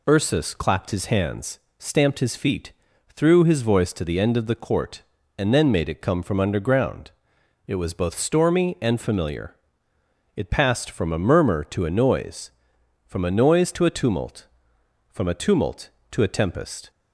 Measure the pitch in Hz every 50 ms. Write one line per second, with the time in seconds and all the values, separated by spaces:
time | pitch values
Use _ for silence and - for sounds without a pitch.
0 | _ - 151 156 - - 110 85 73 - - _ - 120 98 90 - - - 95
1 | - - 117 101 85 71 57 55 - - - _ _ _ _ _ - - - 151
2 | 143 143 139 - 135 117 - - - 143 113 - - - - _ _ _ _ _
3 | _ _ _ - 147 156 170 175 170 165 165 139 117 110 101 92 90 - - -
4 | 92 82 85 90 104 117 117 120 113 110 113 - - - 117 85 67 - - -
5 | _ _ _ _ _ _ _ - 98 101 123 147 160 139 110 85 78 - 76 _
6 | - - 92 87 85 - 107 98 95 101 101 104 98 123 131 135 110 73 - -
7 | - - _ _ _ _ _ _ _ _ _ _ _ - 101 92 87 82 85 -
8 | 92 85 - - - - - 156 160 170 175 185 180 180 - _ 110 117 120 120
9 | - - 110 92 82 73 71 55 52 - _ _ _ _ _ _ _ _ _ _
10 | _ _ _ _ _ _ _ - 101 _ - - 143 127 120 - - - - -
11 | 101 82 82 80 90 117 147 175 160 117 85 76 71 _ - - 87 78 87 107
12 | 131 131 98 69 - - - - - - _ _ _ _ _ _ _ _ _ _
13 | _ _ - 98 90 87 95 107 127 147 165 175 180 - - - 180 165 - -
14 | - 123 95 73 62 - _ - - _ _ _ _ _ _ _ _ _ _ _
15 | _ _ _ - 98 90 87 - - - 202 147 90 64 - - - - _ _
16 | _ _ - - 110 95 - - 107 90 - - - - - - - - _ _
17 | _ _